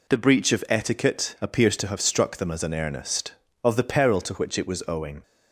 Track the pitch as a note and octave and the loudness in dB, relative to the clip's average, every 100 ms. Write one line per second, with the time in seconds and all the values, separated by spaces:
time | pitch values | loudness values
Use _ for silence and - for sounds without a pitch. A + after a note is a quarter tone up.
0 | _ B2 C3 C3+ - A2 - A2 - A#2 | _ 2 6 4 4 0 2 0 0 0
1 | C3 - - - G2+ - A2 - G2 G2+ | 0 0 -8 -6 -4 4 4 4 -4 -2
2 | - - - - F2+ E2 E2 D#2+ D#2 C2+ | 0 2 0 -2 -6 -4 -4 -2 -4 -6
3 | - - - - _ _ A#2+ A2+ B2 D3 | -6 -6 -6 -18 _ _ 0 2 0 2
4 | C3+ F#2+ - F#2+ E2+ - F#2 F2+ - E2 | 4 2 -2 -4 -2 -2 -4 -6 -4 -6
5 | D2+ C#2+ _ _ _ | -6 -12 _ _ _